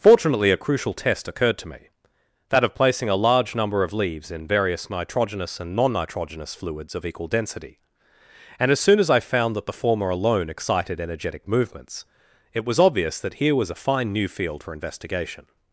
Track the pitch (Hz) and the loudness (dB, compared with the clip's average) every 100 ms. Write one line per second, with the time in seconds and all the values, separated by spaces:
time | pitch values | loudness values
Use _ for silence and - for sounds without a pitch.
0 | 208 226 160 120 101 92 - 139 117 - | 10 10 6 4 4 4 2 -2 -2 -2
1 | 131 101 - - 120 113 85 64 - _ | -2 -2 -6 0 0 0 -8 -16 -20 _
2 | _ _ _ _ _ 131 120 - 131 127 | _ _ _ _ _ 2 2 2 2 2
3 | 113 98 113 127 117 117 107 101 90 104 | -2 2 4 2 0 -4 -2 0 0 0
4 | 95 78 - 82 80 104 95 87 - 92 | -2 -4 -10 -12 -2 0 0 -2 -6 -8
5 | 87 127 110 104 87 - 87 98 131 101 | -4 -2 -2 -4 -8 -8 -6 0 0 0
6 | - 95 80 80 76 - 90 76 76 90 | -4 -6 -8 -10 -14 -10 -8 -8 -10 -8
7 | 85 - 82 113 107 90 78 _ _ _ | -8 -10 -4 -2 -4 -12 -16 _ _ _
8 | _ _ _ - - - 127 143 - 208 | _ _ _ -20 -20 -2 0 2 4 4
9 | 165 123 - 127 117 104 - - 120 110 | 6 2 2 0 0 -2 -6 -4 0 0
10 | 95 90 110 107 80 78 - 92 87 87 | 0 0 2 0 -2 -6 -2 -2 -2 -6
11 | 85 82 87 78 - 117 120 - 64 - | -6 -6 -8 -8 -2 -2 -2 -8 -16 -18
12 | - _ _ _ _ 117 117 117 185 117 | -18 _ _ _ _ -6 -2 4 4 4
13 | 80 - 98 - 147 139 92 - - 135 | -2 -4 -10 -2 0 0 -2 -4 -2 -2
14 | 113 104 98 - 85 73 - 78 80 - | -2 -2 -4 -4 -6 -6 -10 -10 -10 -10
15 | - 90 82 - - _ _ | -8 -6 -6 -10 -20 _ _